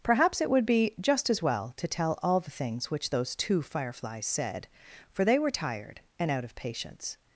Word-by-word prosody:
Perhaps 320 +10 +5
it 315 - +1
would 260 -2 +5
be 225 -2 +4
just 275 +7 +3
as 225 -7 +2
well 120 -6 0
to 170 - -3
tell 160 -2 -1
all 180 +1 +4
the 160 -5 -12
things 125 -4 -4
which 150 -1 -2
those 125 +1 -1
two 190 -5 +1
Fireflies 120 -5 -6
said, - - -2 0.4
for 195 - +1
they 230 +6 +6
were 295 0 +1
tired 110 - -5 0.2
and 170 -4 0
out 130 -2 -1
of 120 - -13
patience. 120 -2 -7
165 Hz, 205 wpm, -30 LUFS, -, 0.4 s, they